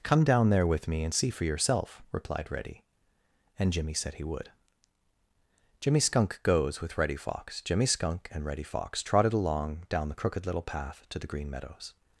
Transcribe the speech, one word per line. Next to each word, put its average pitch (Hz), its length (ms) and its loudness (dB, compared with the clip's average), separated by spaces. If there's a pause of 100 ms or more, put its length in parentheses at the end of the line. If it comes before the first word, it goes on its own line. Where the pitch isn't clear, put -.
"Come 151 200 4
down 123 260 6
there 95 180 6
with 82 200 0
me 80 160 -2
and 80 100 -2
see - 160 0
for 87 160 -4
yourself," 80 560 0 (100)
replied - 400 -6
Reddy. - 320 -8 (760)
And 95 120 2
Jimmy 78 220 -2
said - 220 -4
he - 80 -8
would. 76 260 -6 (1300)
JIMMY 147 200 4
SKUNK 117 440 2
GOES 78 360 4
WITH - 180 -6
REDDY 73 180 0
FOX, - 460 -8
JIMMY 104 260 2
SKUNK 85 440 -2
and 76 140 -6
Reddy 73 180 -6
Fox - 380 -6
trotted 107 320 4
along 78 560 0
down 76 200 0
the 73 60 -6
Crooked - 300 -4
Little 87 160 -2
Path 71 480 -8
to - 80 -10
the 76 80 -8
Green 73 240 -8
Meadows. 65 440 -12 (260)